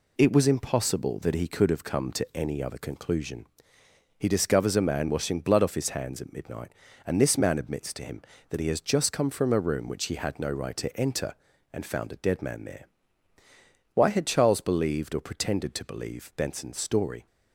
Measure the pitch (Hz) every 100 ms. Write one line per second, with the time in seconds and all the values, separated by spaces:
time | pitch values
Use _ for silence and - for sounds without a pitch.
0 | _ - 131 139 135 131 - 123 - 82
1 | 65 53 87 80 87 - 98 80 - 71
2 | 65 - - 80 76 71 65 71 - 69
3 | - 85 71 60 57 _ _ _ _ _
4 | _ _ 101 95 - 98 101 101 90 71
5 | 78 76 - 87 82 104 95 82 - -
6 | 64 67 - - - 57 60 _ - -
7 | - 87 139 - 95 78 65 69 - -
8 | 64 57 - - _ 80 80 80 - 139
9 | - - 143 - 131 113 85 71 60 62
10 | - 82 76 - 73 69 65 - - -
11 | 131 127 - - _ _ _ - - 67
12 | 55 - 95 90 67 57 53 50 - _
13 | _ _ _ _ _ - _ _ _ -
14 | 151 202 170 - 117 104 - 87 80 76
15 | 76 78 - - - 98 78 - - 55
16 | 58 58 - - 73 - 62 - - 107
17 | 85 60 _ _ _